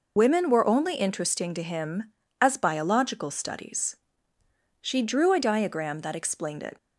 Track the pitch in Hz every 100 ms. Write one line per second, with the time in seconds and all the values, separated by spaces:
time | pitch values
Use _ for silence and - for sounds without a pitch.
0 | _ 202 240 349 349 233 214 240 339 349
1 | 190 - 175 - 175 170 165 165 156 175
2 | 220 _ _ _ 262 269 175 156 160 226
3 | 262 - 147 - - - - - - -
4 | _ _ _ _ _ _ _ _ - 262
5 | 220 254 349 370 254 214 202 160 156 156
6 | 156 156 - - 156 151 - - _